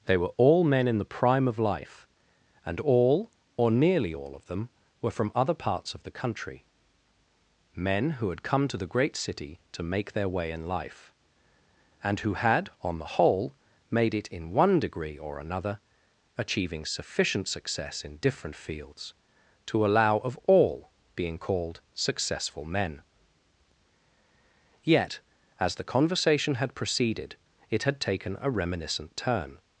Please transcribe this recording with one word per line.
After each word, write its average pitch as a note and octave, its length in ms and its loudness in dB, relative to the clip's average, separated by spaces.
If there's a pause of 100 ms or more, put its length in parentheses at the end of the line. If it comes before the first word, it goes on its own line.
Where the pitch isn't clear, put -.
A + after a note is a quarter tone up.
They F#2+ 120 4
were F2 200 0
all D#3 260 6
men C3+ 240 4
in A#2 100 2
the G2 80 0
prime C3 420 2
of A2+ 120 -2
life, G2 480 -4 (580)
and E2+ 140 -4
all C#3 520 4 (260)
or A#2 140 4
nearly C3 420 2
all C#2 220 -10
of - 120 -18
them G2+ 220 -6 (320)
were A2+ 100 -2
from G#2 240 -2
other C3+ 180 2
parts - 400 -4
of - 100 -14
the D#2 80 -16
country; - 540 -8 (1080)
men G2 360 0
who A#2 180 -4
had E2+ 140 -8
come C#3 240 0
to - 100 -6
the F2+ 140 -6
great C3 240 0
city - 440 -8 (120)
to - 120 -8
make F#2+ 300 -4
their G2+ 140 -2
way F2+ 240 -4
in D#2+ 160 -8
life, E2+ 460 -8 (880)
and G#2 180 0
who G#2 120 0
had, A#2 360 2 (120)
on E2+ 160 -4
the D#2 180 -10
whole, C3+ 380 4 (360)
made A#2 240 2
it G#2+ 160 -4
in E2 240 -10
one F3 260 4
degree D#2+ 380 -4
or D2 220 -10
another, F#2 400 -4 (580)
achieving E2+ 480 -4
sufficient - 600 -2
success - 560 -8
in D2+ 140 -12
different E2+ 380 -2
fields D2 580 -12 (540)
to G#2+ 180 2
allow G#2+ 340 6
of B2 280 -6
all C3+ 420 6 (260)
being E2+ 220 -4
called E2+ 440 -4 (120)
successful - 720 -4
men. E2+ 360 -4 (1800)
Yet, C#3 360 2 (400)
as F2+ 160 0
the - 80 -10
conversation D3+ 720 2
had B2 180 -4
proceeded, A2 640 -4 (340)
it A2 140 0
had C#3 160 0
taken G2 420 -2
a C#3 80 -2
reminiscent F2 680 -4
turn. E2+ 460 -2 (200)